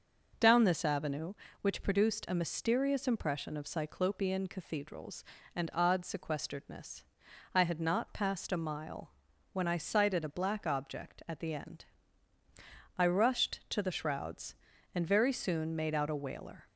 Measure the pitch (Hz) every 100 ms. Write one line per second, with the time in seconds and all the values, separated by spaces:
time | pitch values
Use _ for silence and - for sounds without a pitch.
0 | _ _ _ - 226 240 214 165 151 147
1 | 147 143 160 - - - 202 - - 190
2 | 220 - - 180 170 - - 247 277 277
3 | - 233 156 147 - 151 143 165 151 -
4 | 185 - 190 190 190 - - 151 147 78
5 | 82 - - - - - 170 - 175 185
6 | - 180 - 151 - 139 - 156 - -
7 | - _ - - - 185 175 160 165 190
8 | - - 196 196 - 170 156 147 156 165
9 | - _ _ _ _ 190 175 170 - 214
10 | 208 185 160 180 190 208 170 139 139 -
11 | 90 - - 160 160 151 - 165 - _
12 | _ _ _ _ _ - - - - -
13 | 175 180 233 254 - - - - 185 -
14 | 156 139 80 - - - - - _ 180
15 | 165 202 247 262 - 165 160 160 160 151
16 | 147 147 139 - - - -